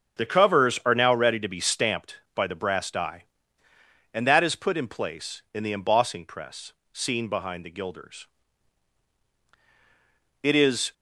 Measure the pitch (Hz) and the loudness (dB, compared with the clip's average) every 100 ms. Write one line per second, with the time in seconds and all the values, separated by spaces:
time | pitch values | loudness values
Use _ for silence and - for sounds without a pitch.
0 | _ - 113 180 196 160 127 - 123 120 | _ -8 0 4 6 6 4 2 0 4
1 | 123 123 120 113 104 90 - - 117 87 | 4 4 2 0 -6 -4 -4 0 -2 -2
2 | - - _ - 95 85 101 95 - 98 | -8 -20 _ -4 -4 -2 -2 -2 -4 -6
3 | 80 85 _ _ _ _ _ _ _ _ | -6 -8 _ _ _ _ _ _ _ _
4 | _ 113 120 151 170 - 202 165 123 - | _ -4 4 4 2 -2 -4 -4 -6 -6
5 | 95 80 - - _ 107 107 101 95 107 | -8 -6 -14 -14 _ -8 -6 -4 2 2
6 | 120 87 82 - 67 - - _ _ - | 2 -6 -14 -16 -14 -16 -20 _ _ -10
7 | - 117 113 98 92 87 85 87 95 78 | -6 -4 -4 -6 -6 -10 -12 -10 -10 -10
8 | - - - _ _ _ _ _ _ _ | -18 -20 -20 _ _ _ _ _ _ _
9 | _ _ _ _ _ _ _ _ _ _ | _ _ _ _ _ _ _ _ _ _
10 | _ _ _ _ 143 147 143 120 - _ | _ _ _ _ 2 6 4 2 -6 _